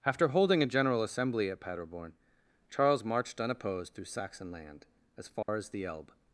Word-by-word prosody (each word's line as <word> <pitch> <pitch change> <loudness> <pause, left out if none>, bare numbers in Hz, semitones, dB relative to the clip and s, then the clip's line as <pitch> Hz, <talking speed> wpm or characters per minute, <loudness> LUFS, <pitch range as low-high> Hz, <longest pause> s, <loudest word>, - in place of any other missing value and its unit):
After 135 +4 +4
holding 190 0 +6
a - - +2
general 130 -2 +3
assembly 115 -3 0
at 95 - -9
Paderborn, 85 -2 -10 0.6
Charles 140 -3 +4
marched 115 +2 -2
unopposed 115 -7 -4
through - - -12
Saxon 90 -2 -8
land 75 -4 -15 0.3
as - - -13
far 105 - -4
as 105 -3 -7
the 100 -2 -6
Elbe. 80 -5 -9
110 Hz, 170 wpm, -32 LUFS, 90-130 Hz, 0.6 s, holding